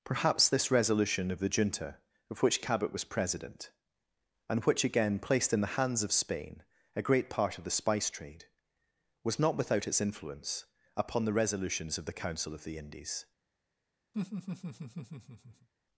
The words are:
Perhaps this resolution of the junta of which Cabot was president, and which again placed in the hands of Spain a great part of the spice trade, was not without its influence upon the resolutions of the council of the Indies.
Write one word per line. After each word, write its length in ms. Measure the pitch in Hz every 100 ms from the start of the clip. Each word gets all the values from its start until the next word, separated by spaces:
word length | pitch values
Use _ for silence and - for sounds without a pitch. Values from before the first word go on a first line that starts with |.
Perhaps 460 | - 127 160 - -
this 220 | 131 -
resolution 600 | 127 110 107 101 - 92
of 100 | 90
the 100 | 95
junta 480 | - 104 - 76 - _ _ _
of 120 | 110
which 200 | 127 -
Cabot 300 | - 110 101
was 120 | 90
president, 680 | - - 92 90 - - - _ _ _ _ _ _ _ -
and 160 | 117
which 180 | 131 -
again 360 | 131 120 107 98
placed 340 | - 131 -
in 80 | 107
the 160 | 101 -
hands 260 | 131 117
of 100 | 101
Spain 500 | - - 80 78 85 - _ _ -
a 60 |
great 260 | 104 131 -
part 300 | - 101 -
of 60 |
the 60 | 90
spice 380 | - - 107 -
trade, 380 | - 73 80 - _ _ _ _ _ _ _
was 160 | 117 -
not 180 | 156 147
without 300 | 127 107 -
its 140 | -
influence 640 | 104 - 76 71 - - - _ _ -
upon 300 | - 120 110
the 60 |
resolutions 680 | 104 107 98 92 - 82 90
of 80 | 78
the 60 |
council 420 | - 92 80 -
of 100 | 78
the 140 | - 78
Indies. 480 | 73 76 71 - - _ _ _ _ _ _ _ _ 214 185 202 - 175 170 - 139 170 131 143 - 117 123 - _ _ _